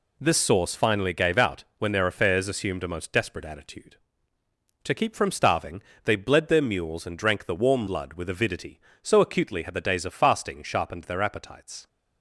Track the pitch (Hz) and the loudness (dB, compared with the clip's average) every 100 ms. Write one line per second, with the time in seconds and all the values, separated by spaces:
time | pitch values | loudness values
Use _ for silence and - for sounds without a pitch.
0 | _ _ 135 165 - 101 87 - 113 104 | _ _ 0 2 4 2 2 0 0 2
1 | 95 85 87 95 107 71 - _ 104 98 | -2 0 2 4 2 0 -20 _ -2 0
2 | 90 - 104 92 95 95 104 92 87 82 | 0 2 2 2 0 -6 -4 -4 -6 -8
3 | - 120 - 82 78 76 - - - - | -2 -2 -2 -12 -12 -14 -16 -20 -20 -20
4 | _ _ _ _ _ _ _ _ - 143 | _ _ _ _ _ _ _ _ -8 -4
5 | 220 - 98 - 110 82 - 92 - - | -4 -2 -2 2 4 2 -2 -14 -16 -8
6 | - 104 101 147 160 160 135 95 82 82 | -2 0 4 4 4 2 2 -2 -4 -8
7 | 90 87 107 101 - 87 123 135 98 85 | -10 -2 0 0 -4 0 2 2 0 -4
8 | 71 82 87 92 110 87 - - _ _ | -6 -8 -8 -2 -2 -2 -10 -18 _ _
9 | - 208 180 - 151 92 80 90 98 92 | 2 4 4 0 -2 -4 -4 -4 -2 -2
10 | 87 - 135 110 - 73 76 101 85 87 | -2 2 2 2 -4 -12 -4 -4 -4 -8
11 | - 90 101 - - - - - - _ | -8 -2 -2 -4 -16 -20 -18 -18 -18 _
12 | _ _ | _ _